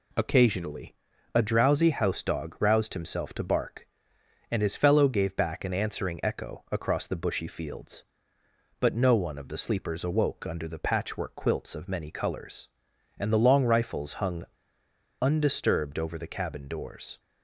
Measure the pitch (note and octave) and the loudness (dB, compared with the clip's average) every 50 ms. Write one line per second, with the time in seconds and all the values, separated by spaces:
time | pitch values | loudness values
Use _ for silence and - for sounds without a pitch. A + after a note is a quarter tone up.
0 | _ _ _ - A2+ - - C3 B2 A#2 - F#2+ E2 D#2 D2 C#2+ B1+ - _ _ | _ _ _ -4 -2 4 6 6 6 6 4 -2 -4 -4 -6 -8 -12 -12 _ _
1 | _ _ _ _ _ _ _ A#2+ A2 G#2+ A2+ A2+ A#2+ C#3 D3 C#3+ D#3+ E3 - - | _ _ _ _ _ _ _ 0 2 4 4 4 6 6 4 4 4 2 4 4
2 | A2+ G2 F#2 - - - D#2 C#2+ C#2+ E2 - - G#2 G#2 A2 A2+ G#2+ - - F2+ | 0 0 0 0 -2 -2 -2 -2 -4 -8 -4 0 2 4 4 4 2 -2 -6 -6
3 | E2 - - F2 D#2 - - - F2+ F2 F2+ D#2+ C2 - _ - - _ _ _ | -6 -4 -4 -4 -6 -6 -6 -8 0 0 0 0 0 -6 _ -20 -20 _ _ _
4 | _ _ _ _ _ _ _ _ _ _ A#2+ G#2+ G#2 G2+ - - - C#3+ D3 D3+ | _ _ _ _ _ _ _ _ _ _ -2 0 0 0 2 4 4 6 6 6
5 | C#3+ C3+ B2 G2+ G2 F#2+ - - F#2 E2 D#2+ - - F2+ F2+ F#2 G#2+ G#2+ - - | 6 4 4 2 0 2 2 0 -2 -2 -2 -6 -6 -4 -2 0 -2 -2 -2 -4
6 | G2 F2+ E2+ - - G#2+ - - - A1+ G#1+ - _ _ - G#2+ - - F2 D#2 | -4 -4 -4 -2 -4 -4 -4 -4 -10 -10 -10 -12 _ _ -6 -4 0 -2 -2 -2
7 | - - F#2 E2+ - F2 - - E2 E2 - - E2 D2 C#2 - - - - - | -2 -4 -4 -2 -2 -2 -2 -2 -6 -6 -6 -6 -8 -6 -8 -10 -10 -12 -14 -14
8 | _ _ _ _ _ _ _ _ _ _ _ _ _ _ _ _ B2 A#2+ D#2 A#2 | _ _ _ _ _ _ _ _ _ _ _ _ _ _ _ _ 0 2 2 4
9 | C3 B2+ B2 G#2+ F2+ D#2+ D2 C#2+ C#2 C2 D2+ D#2 - - A2 F#2+ - F2 E2 D#2+ | 4 6 4 4 2 -2 -4 -8 -8 -6 -4 -4 0 0 -2 -2 0 -4 -4 -2
10 | - F2+ F2 A2 G#2 D2+ - _ - F2 E2+ E2+ E2 D#2+ E2 D#2+ - - A2+ G#2+ | -2 0 2 2 2 0 -2 _ -8 -6 -6 -6 -6 -6 -6 -4 -2 -2 -2 -2
11 | - - - - E2 - _ - - B2+ F#2+ C#2 _ - - D#2 D#2+ G2 F#2 F2 | -2 -4 -6 -6 -8 -8 _ -2 0 0 0 0 _ -6 -8 -8 -6 -4 -4 -4
12 | D#2+ D2+ - - - F#2 D#2+ A1+ - - - - - _ _ _ _ _ _ _ | -6 -8 -8 -4 -4 -4 -4 -4 -10 -12 -14 -14 -16 _ _ _ _ _ _ _
13 | _ _ _ - - A2 A2 A2 A2+ B2 C#3 C#3+ C3 A#2+ A#2 A#2 A2+ - - D2 | _ _ _ -4 0 2 2 4 6 6 6 6 4 4 4 2 2 0 -4 -6
14 | D2 D2 - - G#2+ F#2 F2 E2 - _ _ _ _ _ _ _ _ _ _ _ | -4 -6 -4 -2 -2 -2 -2 -4 -8 _ _ _ _ _ _ _ _ _ _ _
15 | _ _ _ _ B2+ C#3 D3+ D#3 D3+ C#3+ - - - A2+ F#2+ E2 D2+ C#2+ D2 D#2+ | _ _ _ _ 0 0 2 2 2 0 0 2 2 2 2 2 0 -2 -4 -4
16 | D#2+ D#2+ E2+ D#2 D#2+ - - - F#2 E2 C#2+ C#2+ C#2 C#2 E2 D#2 C#2+ A#1+ - - | -4 -4 -4 -8 -8 -8 -6 -6 -6 -4 -6 -8 -8 -6 -6 -6 -6 -10 -10 -12
17 | - - - _ _ _ _ _ | -12 -14 -14 _ _ _ _ _